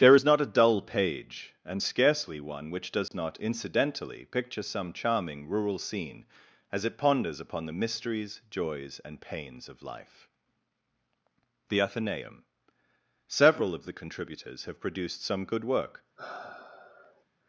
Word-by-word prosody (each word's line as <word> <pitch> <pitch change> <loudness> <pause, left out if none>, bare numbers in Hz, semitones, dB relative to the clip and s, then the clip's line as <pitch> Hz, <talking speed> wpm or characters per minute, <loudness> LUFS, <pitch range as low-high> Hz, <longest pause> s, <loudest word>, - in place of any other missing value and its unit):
There 130 +1 +13
is 140 -1 +10
not 150 +1 +7
a 145 - -2
dull 115 -3 +7
page, 95 -2 -3
and 95 +3 -4
scarcely 145 - +3
one 75 +1 -9
which 90 +2 -6
does - - -2
not, 80 -1 -5
incidentally, 115 +5 -1
picture 125 -3 -3
some 95 -3 -5
charming 80 -11 -1
rural 105 -2 0
scene, - - -6 0.4
as 100 +2 -2
it 115 - -3
ponders 140 - +2
upon 80 - -6
the 80 - -7
mysteries, 110 +1 -3
joys, 70 -6 -5
and 75 0 -13
pains 65 -5 -10
of - - -18
life. - - -14 1.4
THE 100 - +3
ATHENAEUM. 105 +1 -2 0.8
Several - - +6
of - - -8
the - - -9
contributors - - -10
have - - -11
produced 90 -3 -5
some 95 -1 -2
good 115 +3 -3
work. 130 - -2
100 Hz, 135 wpm, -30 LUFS, 80-115 Hz, 1.4 s, There